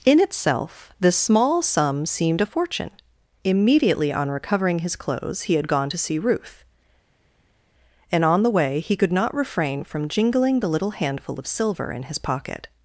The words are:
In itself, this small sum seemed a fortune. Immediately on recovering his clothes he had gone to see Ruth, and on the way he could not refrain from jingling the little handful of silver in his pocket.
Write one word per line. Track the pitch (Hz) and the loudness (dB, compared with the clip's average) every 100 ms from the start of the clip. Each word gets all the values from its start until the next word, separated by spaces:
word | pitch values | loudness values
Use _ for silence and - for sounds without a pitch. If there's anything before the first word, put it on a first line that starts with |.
In | - 302 | 6 6
itself, | 381 - - 127 160 - - - | 4 0 0 0 -4 -12 -20 2
this | 180 | 2
small | 175 - 220 262 339 | 2 2 2 4 0
sum | 330 - 147 139 156 | 0 0 0 0 -4
seemed | - 165 165 | 0 0 2
a | 208 | 0
fortune. | 330 349 - 180 - _ _ _ _ | -2 -4 -6 -8 -12 _ _ _ _
Immediately | 190 190 214 302 233 151 147 | 0 2 4 4 4 2 0
on | - 143 | -2 -4
recovering | 139 - 202 185 170 | -4 -2 0 0 0
his | 170 | -4
clothes | - - 131 - 180 | -6 -4 -4 -4 -8
he | - | 0
had | 160 147 | 0 2
gone | 143 139 | -2 -2
to | 165 | -6
see | - 156 | -4 -2
Ruth, | 226 - - - - _ _ _ _ _ _ _ _ _ _ _ _ _ _ | 0 -2 -4 -20 -20 _ _ _ _ _ _ _ _ _ _ _ _ _ _
and | 170 | 2
on | 160 180 | 4 4
the | 233 | 4
way | 196 139 143 | 2 2 -2
he | - 196 | -2 0
could | 180 | 2
not | 180 220 | 2 -2
refrain | 285 269 - 151 139 | -4 -4 -2 -2 -4
from | 147 151 151 | -6 -6 -4
jingling | 214 233 254 262 262 | 0 2 2 2 2
the | 202 | 0
little | 160 202 | 0 -2
handful | - 147 139 - 131 | -2 -4 -4 -8 -10
of | - | -8
silver | - 220 180 - | -4 -4 -2 -6
in | 120 | -8
his | 131 156 | -10 -8
pocket. | - 131 - 50 - _ | -4 -6 -6 -12 -14 _